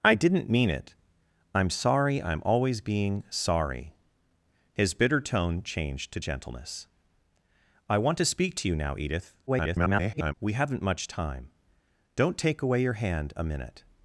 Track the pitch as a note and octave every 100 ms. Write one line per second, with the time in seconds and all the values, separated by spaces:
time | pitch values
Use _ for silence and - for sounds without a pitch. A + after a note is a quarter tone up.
0 | G#3+ A2 E3+ F#3 - A#2 A#2 C#2 - -
1 | _ _ _ _ _ G2 F#2 - B2 C3+
2 | C#3+ C#3 F2 D#2 - A#2+ C3 A2+ - G#2
3 | G2+ G2+ - - - E2+ D2+ B1+ C#2 _
4 | _ _ _ _ _ _ _ - G2+ -
5 | B2+ D3 - G#2+ F2 E2+ - - D2 C2+
6 | - F2 D#2 C2+ - A#1+ - - - _
7 | _ _ _ _ _ _ _ _ - G#2
8 | B2 E3 C3+ - F#3 - G2 D#2+ D2 C#2+
9 | D2 D#2+ - _ - C3 D#2+ E2+ F2+ G2+
10 | G2+ - D2+ C#2+ G#2 A2 C#3+ B2 F#2+ F2+
11 | - - D#2 C2 C#2 _ _ _ _ _
12 | _ - C3+ - D#3+ D3 C3 B2 B2+ G#2+
13 | G#2+ E2 D2 - D#2+ C#2+ A#1+ - _ _